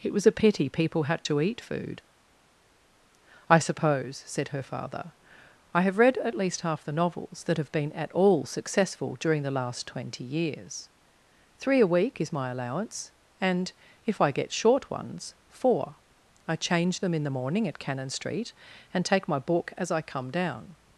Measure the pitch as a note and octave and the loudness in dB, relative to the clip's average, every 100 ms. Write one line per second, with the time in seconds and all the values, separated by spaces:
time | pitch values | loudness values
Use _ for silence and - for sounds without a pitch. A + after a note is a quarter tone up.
0 | - G#3 G#3+ - G#3+ - C#3 - D#3+ E3 | 0 4 4 6 2 4 -2 0 0 0
1 | D3 E3 - D3 E3+ A#3+ - - - - | -2 -4 0 0 0 -2 -8 -8 -8 -12
2 | _ _ _ _ _ _ _ _ _ _ | _ _ _ _ _ _ _ _ _ _
3 | _ _ _ - _ E3 - D#3+ D#3 C#3 | _ _ _ -20 _ 6 6 0 2 2
4 | B2 C3+ - - C#3 C#3 C3 C3 C3+ - | -2 -12 -8 -6 -4 -6 -6 -8 -8 -10
5 | E3+ _ _ - - _ _ E3+ F#3+ F#3+ | -12 _ _ -20 -20 _ _ 2 2 6
6 | B3 C4 A#3 - F#3 - E3+ D#3 - D3 | 4 6 -4 -2 -2 -2 -2 -2 -4 0
7 | E3+ - - - - E3 C#3+ D#3+ D3 E3 | 0 0 -12 -10 -2 -2 0 -2 -2 -4
8 | D3+ E3+ G3 E3 B2+ - - - F#3 - | -4 4 6 6 0 -8 -2 0 0 -2
9 | C3 B2+ E3 D3+ C#3 C3+ B2 A#2+ - C3 | -8 -2 0 0 0 -2 -4 -8 -10 -10
10 | B2+ - B2 D3+ E3+ B2+ F2+ - - _ | -10 -10 -6 -4 -4 -6 -12 -14 -14 _
11 | _ _ _ _ _ _ - C4+ F#3+ F3 | _ _ _ _ _ _ 2 4 6 6
12 | A3+ - D#3+ D3 B2+ B2 B2 C#3+ A3 - | 2 -2 -4 -2 -4 -4 -4 -4 -6 -10
13 | - _ _ _ F#3 F3+ F3+ - - - | -14 _ _ _ 0 0 -2 -8 -20 -8
14 | - - D#3 C#3+ - - A3 C4+ - - | -6 2 2 2 -4 2 4 4 0 -8
15 | - F3 - - _ - B3+ F3+ - - | -8 -12 -14 -20 _ 0 2 2 0 -10
16 | _ _ _ _ - D#3+ - E3+ F3 F3+ | _ _ _ _ -6 -4 0 2 2 0
17 | F#3 D#3+ D3 C3 B2+ F#3+ G3+ - - C3+ | -2 0 -2 -2 -2 -2 -2 -4 -6 -6
18 | C3+ - B2 C#3+ A#3+ - - - - F#3 | -6 -8 -6 -6 -8 -14 -20 -20 -4 -2
19 | F3 G3 F#3 C#3+ - E3+ - - F3+ E3 | 2 0 2 -2 2 0 0 -8 -2 -2
20 | - C#3 B2+ D#3+ F3+ A#2+ - D#3+ _ | -2 -8 -4 -2 -2 -4 -12 -20 _